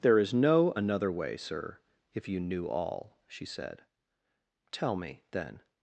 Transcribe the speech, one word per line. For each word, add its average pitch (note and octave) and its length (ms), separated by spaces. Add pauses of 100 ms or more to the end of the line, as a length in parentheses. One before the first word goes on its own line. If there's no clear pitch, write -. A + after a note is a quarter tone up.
'There A2+ 180
is G2+ 140
no D#3+ 420
another G2+ 360
way, D#2+ 260
sir - 420 (340)
if - 140
you F#2+ 140
knew F2+ 260
all,' E2+ 600
she - 180
said. - 380 (880)
'Tell B2 260
me, - 340
then.' D2+ 300 (220)